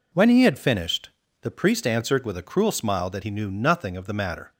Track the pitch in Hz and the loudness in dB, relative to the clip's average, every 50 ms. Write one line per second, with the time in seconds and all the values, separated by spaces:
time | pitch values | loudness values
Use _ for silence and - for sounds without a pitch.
0 | _ _ _ 170 202 240 240 247 254 214 139 - - 147 120 95 82 82 - - | _ _ _ 4 6 6 6 6 6 4 4 2 0 0 0 0 -2 -4 -4 -6
1 | - _ _ _ _ _ _ _ _ 123 - - - 190 240 - - 123 113 117 | -6 _ _ _ _ _ _ _ _ -8 -6 0 0 0 0 2 0 0 0 0
2 | 117 - 139 131 117 107 92 87 - - - 185 214 220 - - - 104 98 90 | 0 0 -2 0 0 -4 -8 -8 -10 -4 -2 0 0 0 -2 -2 -2 -2 -2 -2
3 | 90 92 92 98 92 110 101 104 107 98 95 101 117 151 175 - - - 90 92 | -2 -4 -6 -6 -8 -6 -6 -4 -6 -6 -4 -2 0 0 0 0 -2 -10 -10 -8
4 | 92 - 104 101 101 92 82 - - - _ | -8 -8 -6 -4 -4 -4 -6 -8 -12 -20 _